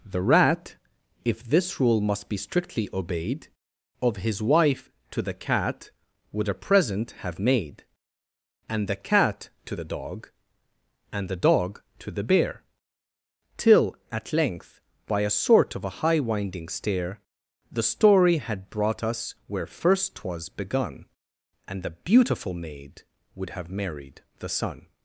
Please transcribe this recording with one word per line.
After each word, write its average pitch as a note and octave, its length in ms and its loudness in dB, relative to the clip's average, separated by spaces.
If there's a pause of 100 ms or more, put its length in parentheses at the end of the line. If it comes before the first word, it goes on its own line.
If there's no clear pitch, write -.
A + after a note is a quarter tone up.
The F#2 160 -2
Rat, D3 540 2 (480)
if A#2 200 -2
this D3+ 360 0
rule A#2 220 4
must G#2 280 -2
be G#2 80 -2
strictly - 560 -4
obeyed, F2+ 540 -4 (540)
Of A#2 160 0
his G2+ 240 -2
wife D3 500 2 (200)
to - 100 -2
the F#2+ 140 -4
Cat - 560 -2 (400)
would G#2+ 180 -2
a G2 60 -2
present B2+ 640 0
have F2 200 -6
made: G2+ 460 0 (880)
And G#2+ 180 -2
the G2+ 80 -2
Cat D#3 540 0 (160)
to A2 100 -6
the E2+ 140 -6
Dog, E2 440 -8 (840)
and G2 180 -4
the F2+ 120 -4
Dog G#2 380 2 (200)
to G#2+ 120 -8
the G2+ 120 -4
Bear; C#3 380 0 (920)
Till, E3+ 400 6 (160)
at A2 220 -4
length, A#2+ 460 -2 (260)
by G#2 160 2
a G#2 140 0
sort - 400 4
of F#2+ 100 -6
a - 160 -6
high E3 180 2
winding G2+ 480 -2
stair, F#2 540 -4 (500)
The A#2 120 -2
story F#3 520 6
had G#2+ 340 -6
brought G#2 320 0
us - 320 -4 (140)
where F#2 180 -2
first - 500 0
'twas E2+ 340 -8
begun, G2 560 -6 (600)
And F#2+ 160 -6
the E2+ 100 -6
beautiful D3+ 600 2
Maid D2 500 -10 (300)
would F#2 160 -6
have E2+ 200 -10
married D#2+ 500 -8 (200)
the F#2 100 -6
Sun. D#2+ 380 -6 (180)